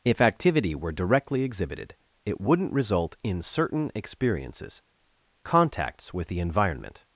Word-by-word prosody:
If 120 Hz, -2 st, +3 dB
activity 125 Hz, -, +4 dB
were 80 Hz, +3 st, -5 dB
directly 130 Hz, -, +1 dB
exhibited 110 Hz, -9 st, -6 dB, 0.3 s
it -, -, -3 dB
wouldn't 165 Hz, -, +2 dB
result 105 Hz, -12 st, 0 dB
in 95 Hz, -7 st, -3 dB
certain 155 Hz, -, -1 dB
experiences, 105 Hz, -, -4 dB, 0.6 s
contacts 170 Hz, -3 st, +1 dB
with 90 Hz, -2 st, -5 dB
the 90 Hz, 0 st, -5 dB
environment. 85 Hz, -2 st, -1 dB
110 Hz, 125 wpm, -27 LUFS, 90-140 Hz, 0.6 s, activity